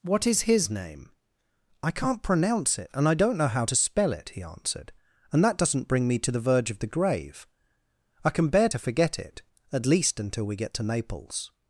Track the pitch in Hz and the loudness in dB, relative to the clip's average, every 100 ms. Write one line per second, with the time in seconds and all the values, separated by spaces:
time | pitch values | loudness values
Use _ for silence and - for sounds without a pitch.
0 | 175 208 233 220 - 226 135 104 87 73 | 0 0 2 0 4 2 2 -4 -8 -14
1 | - _ _ _ _ _ _ _ 156 - | -18 _ _ _ _ _ _ _ -6 -2
2 | 254 240 - 175 202 226 135 - 90 135 | -4 -2 0 2 2 0 0 -2 -4 0
3 | 151 160 214 196 143 120 117 - - - | 2 4 2 2 0 0 0 0 0 0
4 | 196 80 - - 82 78 - - - - | 0 -2 -8 -12 -12 -10 -8 -8 -12 -20
5 | _ _ _ 147 214 - 170 139 - 131 | _ _ _ 2 2 2 0 0 0 0
6 | 123 120 - 123 117 127 120 104 110 160 | 2 0 0 -2 2 2 2 -6 -6 -2
7 | 190 107 73 - - _ _ _ _ _ | 0 -2 -6 -16 -20 _ _ _ _ _
8 | _ _ 160 - 165 190 226 117 - 117 | _ _ -2 2 2 4 4 0 -2 2
9 | 165 - - - _ _ _ 135 123 175 | 2 0 -10 -16 _ _ _ -2 2 4
10 | - - 101 113 104 101 110 - 110 117 | 2 -2 -6 -4 -6 -4 -6 -4 -4 -4
11 | - 80 - - - _ | -4 -10 -10 -12 -12 _